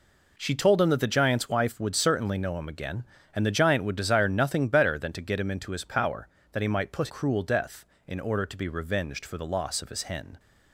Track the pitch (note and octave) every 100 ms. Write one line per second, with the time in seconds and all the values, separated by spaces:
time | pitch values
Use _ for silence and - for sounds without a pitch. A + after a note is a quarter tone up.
0 | _ _ _ _ - C#3+ G3 G3 F3 C#3
1 | A#2+ C#3 C3+ B2 - A#2+ A#2 - A2 -
2 | E3 D#3 G#2+ G2 F#2+ E2+ D#2 D#2 C#2 F#2+
3 | - - _ - G#2+ G#2 D#3+ C3+ G2+ F#2+
4 | F#2+ A#2 G2+ G2 C#3 D#3+ B2+ D3 G#2+ D2+
5 | E2 F2 E2+ G2 G2 F#2+ - F2+ - A#2
6 | A#2+ G#1 - _ _ G#2+ G#2 G2+ G2 -
7 | D#3 - C#3+ A2 F#2+ A#2+ - - _ _
8 | - F#2 A2 G#2 G2 G2 F#2 E2 E2 G2+
9 | D#2+ C2+ - E2+ D#2+ F#2+ D#2 - - -
10 | - E2+ G1+ - _ _ _